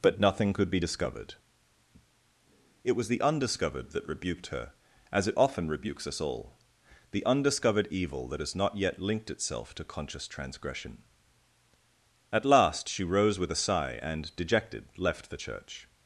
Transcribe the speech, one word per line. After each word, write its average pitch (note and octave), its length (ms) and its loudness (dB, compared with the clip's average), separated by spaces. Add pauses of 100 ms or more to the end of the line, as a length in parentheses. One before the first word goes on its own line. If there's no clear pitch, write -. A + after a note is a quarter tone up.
But F#2+ 180 4
nothing G2+ 340 4
could F#2+ 180 2
be F#2+ 80 2
discovered. C2 580 -4 (1500)
It B2 100 2
was A#2 160 0
the A#2+ 120 2
undiscovered G#2+ 720 0
that - 160 -4
rebuked E2+ 400 -4
her B1 260 -8 (380)
as G2 160 2
it A2 80 0
often B2 320 4
rebukes C#2+ 400 -4
us - 140 -6
all B1 360 -6 (540)
the G#2 140 -2
undiscovered B2 640 2
evil C#2 380 -4
that D2 120 -6
has D2+ 160 -6
not G2 220 0
yet F#2 240 0
linked A2 300 -4
itself - 420 -6
to - 100 -12
conscious - 440 -10
transgression. C2+ 720 -10 (1300)
At A2 140 0
last B2+ 420 6
she - 160 -4
rose G2 360 4
with F2 120 0
a - 40 -2
sigh C#2+ 480 0
and, D#2 320 -6
dejected, F2 500 0 (100)
left F2+ 360 -2
the E2 60 -12
church. - 520 -12 (180)